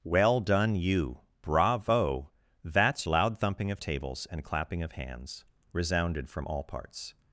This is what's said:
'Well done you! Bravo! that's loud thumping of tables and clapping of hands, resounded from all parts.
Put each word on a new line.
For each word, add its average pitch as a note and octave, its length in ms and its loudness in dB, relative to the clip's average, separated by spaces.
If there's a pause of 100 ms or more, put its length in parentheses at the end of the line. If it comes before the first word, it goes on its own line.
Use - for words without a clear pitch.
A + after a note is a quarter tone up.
'Well G2+ 360 4
done G2+ 360 2
you! F2 440 0 (240)
Bravo! F2 880 2 (320)
that's G2+ 420 2
loud F2+ 320 2
thumping G2+ 340 -2
of F#2+ 80 -8
tables C2+ 540 -6
and D#2 120 -8
clapping E2 380 -4
of D#2+ 120 -6
hands, C2 520 -12 (280)
resounded E2+ 540 -2
from - 200 -10
all D2 160 -6
parts. - 500 -14 (200)